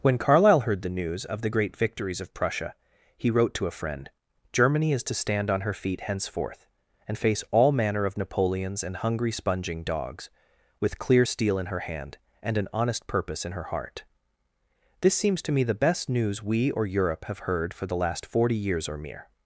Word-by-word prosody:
When 135 -2 +5
Carlyle 155 - +8
heard 105 -6 -1
the 90 - -4
news 90 0 -4
of 110 +1 -6
the 110 - 0
great 105 -4 0
victories 110 -5 -2
of - - -11
Prussia, - - -3 0.4
he 120 - +1
wrote 115 0 +3
to - - -1
a - - -9
friend, 70 -4 -6 0.4
"Germany 150 +5 +4
is 125 -3 -1
to - - -3
stand 105 0 -1
on 95 -1 +2
her 105 +1 -2
feet 95 -1 -5
henceforth, 100 -1 -5 0.4
and 105 - -5
face 110 -3 +1
all 125 +6 +7
manner 105 -5 +1
of 100 0 -3
Napoleons 95 0 -1
and 90 +1 -7
hungry, 115 +3 -1
sponging 90 -6 -3
dogs, - - -5 0.5
with - - -1
clear 125 -1 +6
steel 110 -4 +1
in 95 -1 -3
her 90 -1 -4
hand 75 -5 -8 0.2
and 110 -2 -1
an 100 - -2
honest 115 0 -1
purpose - - -3
in - - -7
her - - -8
heart. - - -7 1.0
This 185 +1 +6
seems 200 -5 +2
to 155 - -2
me 135 -2 +4
the 110 -4 -2
best 165 -4 +2
news 110 -4 0
we 115 +6 +1
or 110 - 0
Europe 95 -4 -1
have - - -9
heard 85 -1 -1
for 95 - -7
the 90 - -3
last 90 -1 -2
forty 115 0 +2
years 90 -7 -2
or 75 - -7
mere." 75 -1 -12
105 Hz, 205 wpm, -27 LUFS, 95-120 Hz, 1.0 s, Carlyle